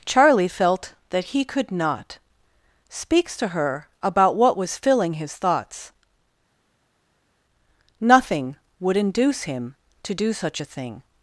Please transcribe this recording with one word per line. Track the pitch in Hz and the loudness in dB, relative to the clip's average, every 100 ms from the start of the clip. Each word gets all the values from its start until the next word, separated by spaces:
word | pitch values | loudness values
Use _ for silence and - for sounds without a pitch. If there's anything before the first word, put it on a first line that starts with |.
Charlie | - 254 302 240 180 | 0 4 6 6 2
felt | - 180 185 - _ _ | 2 0 0 -6 _ _
that | 180 | -6
he | 180 277 | -2 -4
could | 262 277 - | -2 -4 -4
not | 180 160 127 - - _ _ _ _ _ _ _ | -2 -2 -4 -10 -20 _ _ _ _ _ _ _
speaks | - - 339 339 - | -16 0 0 0 -6
to | 208 | -6
her | 170 147 135 - _ | -2 -2 -4 -10 _
about | 196 190 190 | -2 4 2
what | 180 247 185 | 4 2 2
was | 180 - | -6 -2
filling | 269 254 170 | 0 2 0
his | 156 156 | -4 -10
thoughts: | - 185 156 104 - - _ _ _ _ _ _ _ _ _ _ _ _ _ _ _ _ _ _ _ _ _ | -4 -2 -2 -4 -18 -20 _ _ _ _ _ _ _ _ _ _ _ _ _ _ _ _ _ _ _ _ _
nothing | 226 254 - 160 131 143 _ _ | 6 6 6 -4 -4 -10 _ _
would | 185 190 | -2 0
induce | 202 190 277 262 | 0 0 0 -2
him | - 127 120 - _ _ | -8 -8 -8 -14 _ _
to | - | -10
do | 185 220 | -4 -4
such | 220 165 - | -2 -6 -8
a | |
thing. | 151 - 123 104 _ _ | -12 -10 -12 -14 _ _